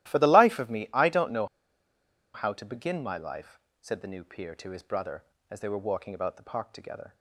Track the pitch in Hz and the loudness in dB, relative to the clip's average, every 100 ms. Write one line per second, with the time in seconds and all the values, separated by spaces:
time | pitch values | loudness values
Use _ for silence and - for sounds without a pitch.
0 | - 143 147 185 240 - 117 110 107 127 | 0 4 8 10 8 4 -6 -6 -2 2
1 | 165 175 170 113 101 _ _ _ _ _ | 4 4 0 -2 -4 _ _ _ _ _
2 | _ _ _ - 107 101 107 120 170 180 | _ _ _ -4 -4 -4 -10 -8 -4 -4
3 | 120 87 80 71 - - _ _ - 101 | -4 -6 -8 -10 -12 -20 _ _ -8 -8
4 | 98 95 87 - 87 80 95 92 - 98 | -6 -10 -12 -10 -10 -10 -12 -12 -6 -6
5 | 92 73 _ _ _ 104 104 101 104 95 | -4 -10 _ _ _ -10 -6 -4 -4 -4
6 | - 92 92 - - 120 110 - - - | -6 -4 -6 -6 -8 -8 -8 -14 -14 -14
7 | - _ | -16 _